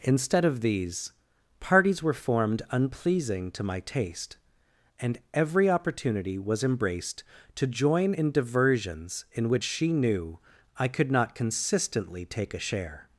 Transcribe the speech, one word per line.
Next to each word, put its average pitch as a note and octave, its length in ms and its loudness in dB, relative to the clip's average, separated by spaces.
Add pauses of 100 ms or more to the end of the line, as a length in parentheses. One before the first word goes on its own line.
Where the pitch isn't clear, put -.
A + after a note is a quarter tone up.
Instead C3+ 400 4
of C#3 180 2
these, F#2+ 500 -2 (480)
parties F#3+ 420 4
were D#3+ 120 0
formed A2+ 580 0
unpleasing C3 800 -2
to - 120 -8
my F#2+ 160 -4
taste, - 580 -6 (640)
and A#2+ 200 -4 (120)
every E3 380 2
opportunity G#2+ 680 -2
was G#2 240 -2
embraced G#2+ 600 -2 (300)
to - 140 -2
join D3+ 480 2
in D#3 180 0
diversions A#2+ 1000 0
in A#2 160 0
which B2 160 2
she - 280 -2
knew G2+ 460 0 (400)
I B2+ 100 0
could C3 220 0
not B2 260 2
consistently G#2+ 920 -2
take - 280 -4
a F2+ 60 -8
share. E2+ 500 -6 (100)